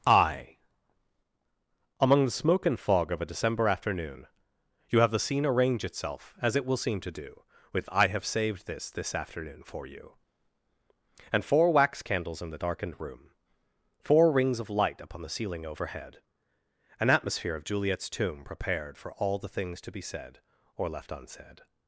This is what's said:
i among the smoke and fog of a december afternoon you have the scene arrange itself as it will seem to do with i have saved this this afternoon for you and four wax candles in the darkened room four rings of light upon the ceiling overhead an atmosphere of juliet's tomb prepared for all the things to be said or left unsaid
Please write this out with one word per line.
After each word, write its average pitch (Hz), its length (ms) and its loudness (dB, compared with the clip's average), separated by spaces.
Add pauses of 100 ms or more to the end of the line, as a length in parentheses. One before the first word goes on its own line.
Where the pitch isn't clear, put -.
i 80 520 6 (1400)
among 135 260 6
the 120 60 0
smoke 175 340 0
and 143 140 2
fog 90 320 2
of 82 100 -2
a 85 40 -2
december 110 440 0
afternoon 85 560 -4 (640)
you 117 100 4
have 113 120 6
the 110 80 0
scene 139 260 -2
arrange 127 380 2
itself - 580 -10
as 113 140 0
it 135 100 0
will 131 120 0
seem 104 240 -2
to 87 100 -8
do 71 320 -12 (300)
with 92 180 -2
i 98 160 4
have 98 180 -4
saved 110 400 -2
this 76 260 -10
this - 220 -8
afternoon 78 520 -8
for 71 220 -10
you 69 260 -18 (1200)
and 104 100 0
four 165 280 4
wax 143 300 4
candles 85 400 -4
in 85 80 -6
the 80 160 -6
darkened 87 360 -4
room 65 300 -12 (680)
four 160 320 6
rings 127 300 2
of 107 80 -10
light 101 320 0
upon 82 200 -12
the 80 140 -10
ceiling 87 300 -6
overhead 80 540 -8 (840)
an 113 80 4
atmosphere 101 480 0
of 78 80 -12
juliet's 101 440 -2
tomb 78 360 -4
prepared 76 520 -6
for 90 180 -12
all 98 220 -2
the 95 120 -8
things 90 320 -6
to - 100 -12
be 101 100 -10
said 67 380 -12 (380)
or 90 120 -2
left 76 220 -10
unsaid - 520 -14 (240)